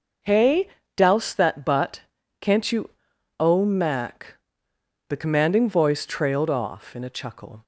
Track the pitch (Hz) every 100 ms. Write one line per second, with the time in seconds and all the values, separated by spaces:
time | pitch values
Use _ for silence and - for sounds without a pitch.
0 | _ _ - 208 247 320 392 _ _ -
1 | 185 214 - - 170 - 143 139 170 -
2 | _ _ _ _ - 185 - 226 - _
3 | _ _ _ _ 165 180 208 190 165 131
4 | 120 _ - - _ _ _ _ _ _
5 | _ 139 160 151 156 208 240 185 151 147
6 | - - 143 139 156 135 104 101 - 123
7 | 127 - 123 - - 110